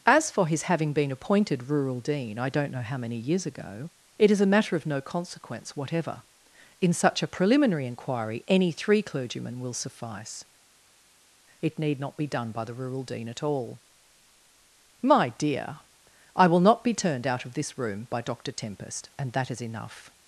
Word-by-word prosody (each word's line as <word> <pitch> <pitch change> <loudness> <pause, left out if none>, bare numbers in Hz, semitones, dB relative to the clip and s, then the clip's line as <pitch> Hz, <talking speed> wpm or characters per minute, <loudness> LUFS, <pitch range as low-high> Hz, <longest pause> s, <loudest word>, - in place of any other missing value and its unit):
As 305 +6 +7
for 200 -4 +2
his 160 -2 0
having 160 -4 +1
been 145 -2 +1
appointed 145 - +1
rural 135 -4 0
dean 120 -4 -4
I 130 +2 -1
don't 145 0 -1
know 125 - -6
how 130 +4 -5
many 120 -1 -6
years 160 +12 -1
ago, 135 0 -10 0.3
it 210 0 +8
is 205 -1 +4
a 200 - +6
matter 205 -1 +4
of 165 -1 -3
no 140 -2 -1
consequence 175 +4 -8
whatever. 150 +2 -5 0.6
In 180 -2 +4
such 170 - +3
a 165 - -1
preliminary 195 - +4
inquiry 120 -2 -5
any 190 -2 +5
three 210 +6 +3
clergymen 125 - -7
will 125 -1 -7
suffice. 115 -4 -8 1.2
It 160 0 -3
need 150 -3 -1
not 140 -1 -8
be 150 -1 -2
done 120 -4 -4
by 115 0 -5
the 120 +1 -11
rural 130 +1 -6
dean 115 -2 -8
at 120 - -10
all." 135 -7 -3 1.2
"My - - +7
dear!" 145 +5 -3 0.5
"I 185 - +9
will 175 +1 +6
not 220 +5 +7
be 240 -2 +2
turned 160 - -1
out 125 0 -1
of 125 - -13
this 150 -1 -5
room 115 -3 -5
by 120 -1 -4
Doctor 120 -3 -6
Tempest; 110 +1 -9
and 135 -3 -5
that 130 0 -1
is 125 - -7
enough." 115 -3 -11
140 Hz, 185 wpm, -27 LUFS, 120-175 Hz, 1.2 s, I